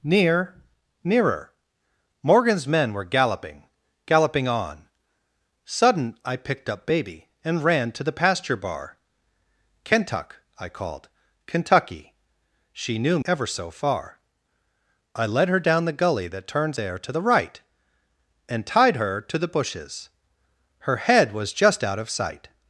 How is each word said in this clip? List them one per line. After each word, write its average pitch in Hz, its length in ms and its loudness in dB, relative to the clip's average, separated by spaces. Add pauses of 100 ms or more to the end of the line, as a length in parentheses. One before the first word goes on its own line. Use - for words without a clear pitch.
Near, 175 520 2 (480)
nearer, 170 500 0 (680)
Morgan's 202 420 4
men 139 280 0
were 101 100 -4
galloping, 92 640 0 (400)
galloping 151 400 2
on! 87 400 -4 (760)
Sudden 170 640 2
I 127 120 -4
picked - 300 -6
up 104 200 -6
baby, 113 400 -4 (180)
and 165 180 -2
ran 143 280 2
to - 120 -10
the 147 80 -2
pasture 170 440 0
bar. 85 420 -10 (880)
"Kentuck!" 180 560 -2 (160)
I 90 120 -10
called 82 380 -10 (380)
"Kentucky!" - 720 0 (580)
She - 240 -6
knew 151 280 2
ever 151 220 -2
so 85 240 -8
far! - 480 -4 (960)
I 113 100 0
led 135 240 0
her 185 100 0
down 165 260 0
the 151 140 -6
gully 135 280 0
that 95 180 -10
turns 151 320 -4
there 95 240 -6
to - 140 -12
the 160 100 -4
right, 196 400 0 (880)
And 117 160 -4
tied 233 300 4
her 104 260 -2
to - 160 -6
the 165 100 -2
bushes; - 600 -6 (720)
her 131 160 -2
head 180 380 2
was 104 200 -6
just - 300 2
out 101 160 -4
of 110 100 -10
sight. - 400 -8 (200)